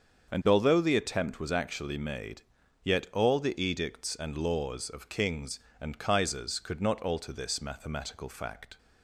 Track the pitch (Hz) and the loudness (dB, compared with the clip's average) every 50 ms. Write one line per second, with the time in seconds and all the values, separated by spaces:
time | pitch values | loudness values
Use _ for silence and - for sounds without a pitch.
0 | _ _ _ _ _ - 80 92 - 104 101 104 107 139 160 170 165 160 139 110 | _ _ _ _ _ -4 -4 4 6 8 8 8 8 6 6 6 6 4 4 2
1 | - - - 98 87 - 87 - 80 73 87 87 73 - - - - 71 71 73 | 2 2 -2 0 -2 -2 -4 -6 -4 0 0 0 0 -2 -6 -8 -6 -6 -4 -4
2 | 73 76 69 60 52 53 57 - _ _ _ _ _ _ _ _ _ 92 92 90 | -4 -4 -4 -6 -8 -10 -12 -14 _ _ _ _ _ _ _ _ _ 2 2 2
3 | - - - 98 110 120 135 143 143 135 - - 92 92 87 82 85 73 - - | 0 -2 0 4 4 6 4 4 0 -2 0 2 0 0 2 0 -2 -4 -4 -8
4 | - - - - 82 78 71 76 82 85 85 78 71 65 64 62 - - - 71 | -8 -8 -6 -4 -4 -4 -2 0 0 2 2 2 0 -2 -4 -8 -8 -10 -10 -14
5 | - _ - - 104 95 82 76 71 65 - - _ - _ - 71 76 73 - | -14 _ -2 0 0 0 0 -4 -6 -8 -10 -12 _ -20 _ -8 -8 -8 -8 -4
6 | - - 101 101 92 73 71 67 58 58 - - - - 90 76 98 107 110 - | 0 2 2 4 2 0 -2 -6 -6 -6 -8 -8 -6 -6 -4 0 0 0 0 0
7 | - 90 85 78 - - 69 71 65 60 - - 71 69 71 - - 80 76 71 | -2 -2 -2 -2 -4 -8 -8 -8 -6 -6 -6 -4 -4 -8 -8 -8 -8 -6 -6 -6
8 | 65 - - - - 65 - - - 57 - - - _ - _ _ _ _ _ | -6 -8 -10 -10 -12 -12 -8 -8 -8 -8 -8 -12 -18 _ -20 _ _ _ _ _